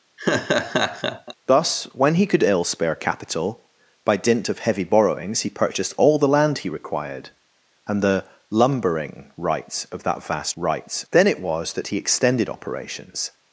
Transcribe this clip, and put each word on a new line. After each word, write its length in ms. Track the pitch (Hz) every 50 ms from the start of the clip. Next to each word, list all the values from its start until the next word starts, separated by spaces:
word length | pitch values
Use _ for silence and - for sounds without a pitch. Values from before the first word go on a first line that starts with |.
| _ _ _ - - 180 151 117 - - 135 117 - - - 127 104 - - - - - 113 - _ - - _ _
Thus, 360 | - 131 147 170 - - - - - -
when 220 | 123 131 143 160
he 100 | 170 202
could 180 | 190 - - -
ill 200 | 95 101 87 87
spare 320 | - - - 82 82 76
capital, 720 | - - - 80 - - - - 82 82 98 113 - _ _ _ _ _ _ _ _ _
by 140 | 113 107
dint 320 | 95 - 120 117 120 95 -
of 100 | 98 -
heavy 240 | - 113 98 98 92
borrowings 580 | 82 104 107 107 90 78 65 80 95 110 -
he 80 | - 101
purchased 440 | - - 110 - - - 92 - -
all 200 | - 107 143 151
the 100 | 147 143
land 320 | 139 143 147 151 151 143 135
he 100 | - 90
required, 600 | 73 76 - - 82 73 73 69 67 67 69 - _ _ _ _ _ _ _ _ _ _ _
and 140 | - 104 101
the 240 | 98 98 98 95 - - - _ _ _
"lumbering" 800 | 104 110 120 135 139 123 98 90 80 78 76 71 - - 67 - _
rights 480 | - 82 85 80 71 - - - - -
of 160 | _ - 87 -
that 200 | 92 - - -
vast 340 | - 87 76 73 - -
rights. 480 | 80 85 85 76 67 - - - - - _
Then 160 | - 165 196 208
it 120 | - -
was 320 | 92 87 80 82 82 -
that 160 | - 95 -
he 120 | - 101 98
extended 520 | - - - - - 123 131 123 104 -
operations. 840 | 65 - - - 64 67 62 - - - - - - - - - _ _ _ _